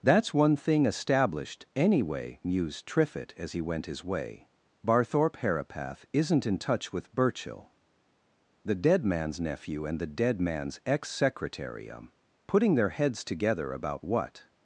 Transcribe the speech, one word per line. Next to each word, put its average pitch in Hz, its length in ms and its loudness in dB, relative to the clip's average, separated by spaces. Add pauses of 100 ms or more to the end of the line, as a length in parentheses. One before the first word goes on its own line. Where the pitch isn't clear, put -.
"That's 160 300 4
one 151 220 6
thing 151 300 2
established, 104 800 0 (100)
anyway!" 85 680 0
mused 90 440 -2
Triffitt - 500 -2
as 85 140 -8
he 87 100 -4
went 80 240 -4
his 71 180 -10
way. 73 440 -6 (360)
"Barthorpe 123 540 2
Herapath 73 760 -4
isn't 151 360 2
in 98 100 0
touch - 340 -4
with - 220 -8
Burchill. 110 640 -4 (920)
The 101 100 0
dead 147 300 2
man's 80 340 0
nephew 76 460 -4
and 78 140 -2
the 82 80 -2
dead 107 340 -2
man's 78 440 -4
ex 143 240 -2
secretary 64 800 -4
um! 58 240 -16 (340)
Putting 208 280 4
their 107 140 4
heads 143 340 -2
together 85 480 -2
about 69 320 -6
what?" 92 420 -4 (200)